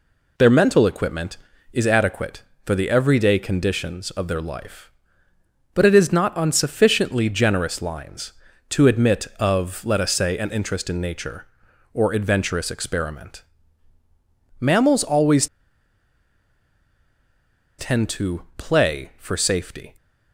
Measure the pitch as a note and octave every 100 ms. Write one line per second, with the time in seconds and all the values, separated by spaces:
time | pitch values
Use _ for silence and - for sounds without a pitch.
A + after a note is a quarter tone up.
0 | _ _ _ _ A#2+ B2+ A3+ D#3+ G#2 -
1 | E2+ D#2+ F2 - - _ - - A2 A2
2 | G2+ - - - _ _ - F#2+ F#2+ B2
3 | C3+ C3+ G#2 G2+ - F#2+ F#2+ - E2 F2
4 | - - F2 E2 D#2+ B1+ - - - _
5 | _ _ _ _ _ _ _ - G3+ G3+
6 | D#3+ E3+ G3+ - D#3+ - C#3+ - A3 -
7 | E3+ B2+ A2 G2+ A2+ F#2+ F#2+ - F2 D#2+
8 | - F#2+ - - - _ _ - C#3 A2
9 | A#2 G2+ - - G2+ F#2+ F2+ - A2 G2+
10 | F#2 - F2+ F2+ G#2+ A2 G2 F#2+ - F2+
11 | F2 E2 - A#1+ - _ _ _ _ B2
12 | G#2+ G#2+ G2+ G2 - F2 - - - F2
13 | D#2 C#2+ - - _ _ _ _ _ _
14 | _ _ _ _ _ - B2 F#3 C4+ C4+
15 | - D3 D3+ D3 - _ _ _ _ _
16 | _ _ _ _ _ _ _ _ _ _
17 | _ _ _ _ _ _ _ _ - A#2+
18 | G#2+ - G2 F2 - - - D#3+ F#2 C#2+
19 | C2 _ - F2+ - F#2 - C#2 - _
20 | _ _ _